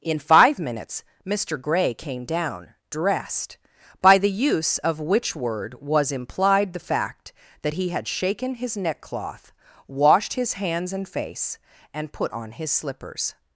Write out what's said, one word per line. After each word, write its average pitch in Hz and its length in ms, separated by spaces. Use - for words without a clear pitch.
In 156 160
five 196 400
minutes 123 460
Mister 190 320
Grey 147 360
came 123 320
down 139 480
"dressed," - 680
by 196 160
the 196 140
use 202 480
of 156 200
which 160 360
word 117 440
was 143 320
implied 190 640
the - 140
fact - 460
that 151 140
he 180 140
had 156 180
shaken 208 480
his 233 200
neckcloth, 123 760
washed 147 460
his 247 200
hands 180 380
and 190 160
face, - 520
and 151 180
put - 200
on 110 220
his 147 180
slippers. - 640